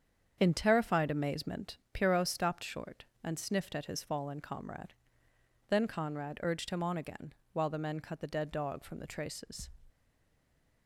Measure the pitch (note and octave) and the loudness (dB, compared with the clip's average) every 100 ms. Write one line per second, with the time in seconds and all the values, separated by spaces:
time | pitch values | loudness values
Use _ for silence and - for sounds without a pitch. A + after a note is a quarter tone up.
0 | _ _ _ _ F#3 D#3+ G#3+ A3+ A3+ E3+ | _ _ _ _ 6 6 6 6 6 4
1 | D3+ D3 C#3+ D3+ - - - - _ - | 4 2 0 -2 -4 -6 -8 -14 _ 2
2 | F#3+ F3+ F3+ - F3 F3 - - - - | 6 6 4 0 0 0 -8 -8 -10 -14
3 | - _ - D#3 - G3 - D3 - - | -20 _ -4 -4 2 0 2 -6 -4 -8
4 | - D3 C#3+ C#3+ - - - - - - | -2 -2 -2 -6 -8 -8 -8 -10 -12 -16
5 | _ _ _ _ _ _ _ G#3 A3+ - | _ _ _ _ _ _ _ 2 2 0
6 | D#3 D3 C#3+ - E3+ E3 - F3 F3 F3 | -2 -2 -4 -2 -2 -2 -2 -2 0 -2
7 | E3+ - D3+ - _ D#3+ D#3 D#3 D#3 D#3 | -4 -10 -14 -16 _ -2 0 0 -2 -4
8 | - D#3+ D3+ D3+ D3+ D3+ C#3+ - - - | -6 -8 -4 -4 -2 -2 -4 -6 -8 -10
9 | - - D3+ - - - - - - _ | -8 -6 -6 -8 -12 -12 -12 -14 -20 _
10 | _ _ _ _ _ _ _ _ | _ _ _ _ _ _ _ _